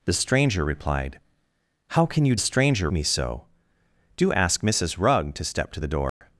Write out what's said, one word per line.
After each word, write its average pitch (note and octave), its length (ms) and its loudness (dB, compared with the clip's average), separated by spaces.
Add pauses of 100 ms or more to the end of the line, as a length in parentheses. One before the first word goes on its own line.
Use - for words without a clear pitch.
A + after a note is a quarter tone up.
The - 80 2
stranger B2+ 520 0
replied, C#2 540 -4 (720)
"How E3 160 2
can D3+ 180 2
you B2+ 120 4
stranger B2+ 540 2
me E2 100 0
so? B1 440 -4 (720)
do F#3 160 2
ask F2+ 300 0
Missus G2+ 380 0
Rugg F#2 340 2
to - 100 -8
step - 280 -4
to - 100 -8
the D2+ 80 -4
door." C#2+ 400 -4 (120)